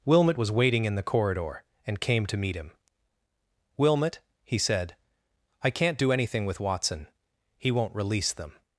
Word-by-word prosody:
Wilmot 165 +1 +6
was 110 -3 0
waiting 120 -1 +4
in 105 -1 -1
the 100 - -3
corridor, 95 -7 -1 0.2
and 105 -2 -5
came 115 -4 +1
to 105 - -3
meet 95 -2 -3
him. 80 -1 -11 1.1
"Wilmot," 150 +3 +3 0.2
he 115 - -2
said, 95 -4 0 0.7
"I 130 - +3
can't 170 +4 +1
do 130 -1 +3
anything 115 -4 0
with 95 - -5
Watson; 95 -6 -2 0.5
he 130 -1 0
won't 115 -4 -1
release 105 -3 0
them." - - -12
110 Hz, 165 wpm, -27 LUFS, 100-130 Hz, 1.1 s, Wilmot